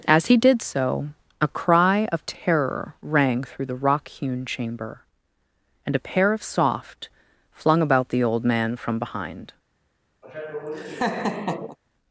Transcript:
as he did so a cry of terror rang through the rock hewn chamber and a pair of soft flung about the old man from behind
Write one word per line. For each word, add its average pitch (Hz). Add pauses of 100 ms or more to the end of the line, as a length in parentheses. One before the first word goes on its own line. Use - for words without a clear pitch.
as 160
he 247
did 254
so 139 (300)
a 151
cry 185
of -
terror -
rang 139
through 135
the 127
rock 139
hewn 131
chamber 113 (800)
and 139
a -
pair 196
of 220
soft - (420)
flung 160
about 135
the 123
old 113
man 117
from 113
behind 92 (2500)